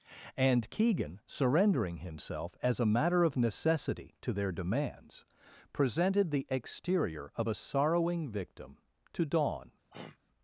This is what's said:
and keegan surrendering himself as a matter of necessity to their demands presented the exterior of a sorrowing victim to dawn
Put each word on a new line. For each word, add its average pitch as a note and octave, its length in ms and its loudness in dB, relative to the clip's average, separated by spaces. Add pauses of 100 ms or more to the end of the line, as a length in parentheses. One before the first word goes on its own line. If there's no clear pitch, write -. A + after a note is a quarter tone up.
(340)
and B2+ 340 2
keegan B2+ 580 0
surrendering C3+ 680 2
himself D#2+ 640 -6
as B2 180 0
a A#2+ 60 2
matter D3+ 380 4
of D#3 140 2
necessity B2 840 0
to A#2 120 -2
their G2 180 0
demands F#2 760 -4 (480)
presented E3+ 580 2
the C#3+ 180 -2
exterior B2+ 840 -2
of A#2 140 0
a A2 60 0
sorrowing E3 760 0
victim - 480 -8 (360)
to E3 120 0
dawn C#3+ 460 0 (720)